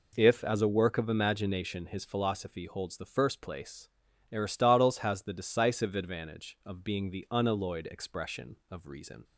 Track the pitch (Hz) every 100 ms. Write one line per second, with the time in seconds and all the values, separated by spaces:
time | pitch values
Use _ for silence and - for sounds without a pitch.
0 | _ - 110 - - 107 107 104 113 -
1 | 113 110 104 104 101 92 - 90 87 98
2 | - 101 98 98 - - 87 98 92 -
3 | 92 - 135 - - 71 - - - _
4 | _ _ _ 110 104 - 123 123 127 -
5 | 107 98 - 92 - - 117 117 107 98
6 | 90 87 80 - - - - 92 95 101
7 | 98 92 - 120 120 107 92 85 80 -
8 | - 87 78 - 60 - _ 90 73 69
9 | 73 53 -